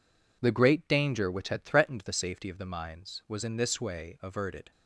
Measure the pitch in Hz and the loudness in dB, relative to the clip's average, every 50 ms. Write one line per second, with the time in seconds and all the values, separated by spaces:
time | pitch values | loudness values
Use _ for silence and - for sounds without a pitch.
0 | _ _ _ _ _ _ _ _ - 120 110 110 127 127 156 175 - _ 147 143 | _ _ _ _ _ _ _ _ 2 2 6 8 8 6 6 4 2 _ 2 2
1 | 147 143 123 110 101 92 92 95 - - 104 - _ - - 147 156 - 135 107 | 2 2 0 0 0 0 -2 -4 -4 -4 -6 -6 _ 4 4 4 4 4 -2 -8
2 | - - - - - 90 90 - - 98 90 98 98 92 90 85 80 82 80 85 | -8 -6 -4 -4 -4 -4 -6 -6 -8 -10 -8 -8 -8 -8 -6 -8 -8 -10 -12 -14
3 | 95 - - - _ - 107 104 101 113 113 113 120 120 - - 123 104 87 82 | -14 -16 -16 -16 _ -8 -8 -6 -4 -4 -2 0 0 0 0 -2 -4 -6 -6 -6
4 | 80 85 - _ - 95 92 101 101 95 - 73 - - _ _ _ | -10 -12 -12 _ -12 -8 -6 -4 -6 -6 -6 -10 -16 -18 _ _ _